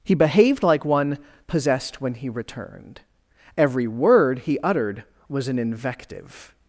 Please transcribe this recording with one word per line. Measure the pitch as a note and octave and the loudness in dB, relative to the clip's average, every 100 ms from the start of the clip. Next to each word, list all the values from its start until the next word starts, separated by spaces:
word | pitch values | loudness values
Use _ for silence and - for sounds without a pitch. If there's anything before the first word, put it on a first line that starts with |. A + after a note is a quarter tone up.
He | - | 0
behaved | E3+ D#3 F3 B3 C#4 | 2 4 6 4 4
like | F3+ D3+ | 2 2
one | D3 D3 C#3+ C#3+ - _ - | 2 0 0 -6 -12 _ -4
possessed | E3 C#3 C3 - - | -2 0 -2 -4 -8
when | C3+ | -8
he | A#2 B2+ | -6 -8
returned. | A#2 A2 - F#2 F#2 - - _ _ _ _ - - | -8 -10 -14 -16 -16 -20 -20 _ _ _ _ -10 0
Every | D3 B2+ A#2+ | 0 2 -4
word | A2+ E3+ B3 C3+ B2+ | 0 4 6 4 -2
he | D#3+ C#3 | -4 -2
uttered | F3 F3 G#2+ G#2+ - _ _ | -2 -2 -2 -6 -16 _ _
was | C#3 C3 | -6 -4
an | B2+ | -4
invective. | A2+ A2+ B2+ B2 - - - - - _ | -4 -4 -8 -10 -16 -18 -18 -20 -20 _